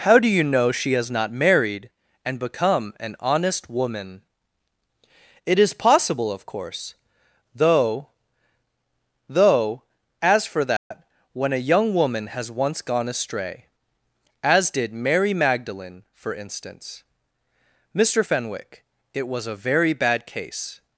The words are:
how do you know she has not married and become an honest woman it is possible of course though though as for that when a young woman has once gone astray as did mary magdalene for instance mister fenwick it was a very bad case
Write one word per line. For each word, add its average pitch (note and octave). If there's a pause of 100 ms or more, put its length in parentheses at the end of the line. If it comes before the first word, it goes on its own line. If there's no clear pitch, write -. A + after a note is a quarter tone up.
how G#3+
do A#3+
you F#3+
know B2+
she C3
has A#2+
not A2
married A#2+ (340)
and B2+
become B2
an A2
honest E3+
woman G#2+ (1200)
it F3+
is G3+
possible D#3+
of G2
course - (580)
though C#3 (1200)
though C3 (360)
as G3+
for D3
that - (260)
when C#3
a B2+
young G3+
woman A#2
has A#2+
once C3+
gone A#2+
astray G2 (760)
as F3
did A#2
mary D#3
magdalene A#2 (100)
for -
instance F#2+ (880)
mister G#3+
fenwick A#2+ (280)
it C3+
was A#2+
a G#2+
very D#3+
bad A#2+
case - (180)